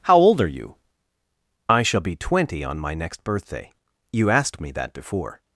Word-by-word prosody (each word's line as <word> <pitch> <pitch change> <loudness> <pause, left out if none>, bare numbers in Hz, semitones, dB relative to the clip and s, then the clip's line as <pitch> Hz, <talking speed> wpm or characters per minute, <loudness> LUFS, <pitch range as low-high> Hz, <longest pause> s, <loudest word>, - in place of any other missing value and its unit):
How 180 -1 +9
old 205 +6 +7
are - - +3
you?" 65 -4 -12 0.9
"I 120 +1 +6
shall 110 - +2
be 90 -3 -5
twenty 155 - -1
on 70 +3 -6
my 75 0 -5
next 80 0 -9
birthday; 105 -4 -6 0.4
you 110 -3 +2
asked 140 +1 +2
me 75 -4 -9
that 65 -1 -7
before." - - -8
100 Hz, 185 wpm, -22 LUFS, -, 0.9 s, How